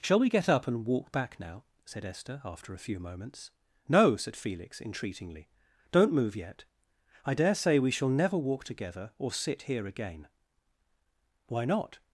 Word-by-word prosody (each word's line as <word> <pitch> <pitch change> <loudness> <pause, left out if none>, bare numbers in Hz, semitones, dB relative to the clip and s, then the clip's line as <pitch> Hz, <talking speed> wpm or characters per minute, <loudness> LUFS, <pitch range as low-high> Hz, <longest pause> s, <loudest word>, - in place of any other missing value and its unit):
"Shall 195 +3 +5
we 255 +1 +5
get 205 -6 +2
up 150 -8 +4
and 120 -3 -3
walk 125 +1 -1
back 130 -3 -4
now?" - - -13 0.2
said 105 - -11
Esther, 125 +8 -10
after 95 - -12
a 95 - -13
few 105 -2 -7
moments. 90 +1 -12 0.4
"No," - - +8
said - - -6
Felix, 85 -2 -9
entreatingly. 95 -7 -9 0.4
"Don't 185 +5 +7
move 120 -9 +1
yet. 105 - -12 0.6
I 135 - 0
dare 170 +9 +4
say 175 -7 +4
we 130 -1 +2
shall 130 +1 +1
never 180 +9 +3
walk 135 -4 -2
together 95 +4 -10
or - - -4
sit - - -3
here 120 -7 -4
again." 95 -7 -10 1.2
"Why 120 0 -3
not?" - - -1
120 Hz, 175 wpm, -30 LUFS, 95-145 Hz, 1.2 s, No